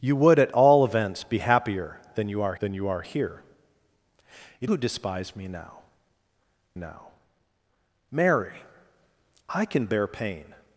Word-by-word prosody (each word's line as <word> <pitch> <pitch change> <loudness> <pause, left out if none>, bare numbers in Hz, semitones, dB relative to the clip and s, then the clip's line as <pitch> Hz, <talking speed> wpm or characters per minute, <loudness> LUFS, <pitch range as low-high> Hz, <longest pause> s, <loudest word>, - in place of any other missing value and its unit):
You 140 +2 +1
would, 160 +2 +7
at 135 - +4
all 140 +3 +8
events, 110 -7 -2
be 115 - -3
happier 120 -5 0
than 110 -1 -3
you 105 +1 -5
are 95 -3 -3
than 105 -2 -4
you 100 +1 -6
are 90 -3 -4
here." - - -6 1.2
"It - - -3
who - - 0
despise 95 -1 -6
me 95 -2 -12
now 85 -3 -15 1.0
now!" 85 -3 -15 1.0
"Mary!" - - +1 0.9
"I 205 +5 -2
can 150 - -2
bear 105 -2 -1
pain. 95 -10 -9
105 Hz, 140 wpm, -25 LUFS, 95-125 Hz, 1.2 s, all